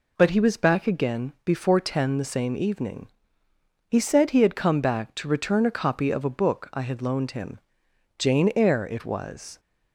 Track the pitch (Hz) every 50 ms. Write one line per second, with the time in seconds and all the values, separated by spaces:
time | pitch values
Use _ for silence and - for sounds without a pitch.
0 | _ _ _ - 180 170 175 214 208 233 208 - - 165 165 190 - 170 175 -
1 | 147 120 117 117 120 135 - _ _ - 170 - - 190 185 185 185 - - 156
2 | 135 131 135 139 139 - - 131 123 123 123 - 180 208 202 - 127 101 98 -
3 | - - _ _ _ _ _ _ _ _ _ _ _ _ _ _ _ _ - 233
4 | - - - 285 311 294 - 262 233 196 - - - 180 156 147 135 131 120 110
5 | 110 - _ - - 147 151 147 - - 202 214 226 233 220 - - 147 127 -
6 | 143 139 - 131 135 139 127 - 196 170 110 - - - - 135 127 123 135 117
7 | 123 127 131 135 135 123 - 123 95 - - - _ _ _ _ _ _ _ _
8 | _ _ _ - - 135 131 143 165 208 - - 226 196 147 117 101 - 113 113
9 | - - 107 101 95 - - 73 - - - _ _ _ _ _ _ _